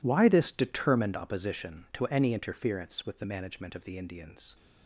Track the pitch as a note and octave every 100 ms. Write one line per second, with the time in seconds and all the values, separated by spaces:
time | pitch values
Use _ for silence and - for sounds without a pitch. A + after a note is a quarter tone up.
0 | B2 D3 A3+ F#3 D3+ - C3 - - B2
1 | G#2 F#2 - G2 G2+ F2 F2+ D#2+ - -
2 | A#2+ C#3 C3 A2+ - F#2 A#2+ F#2+ E2+ -
3 | - - G2+ G2 F#2 - F2+ F2+ F#2 F#2
4 | F2+ F2 D#2+ - - - _ _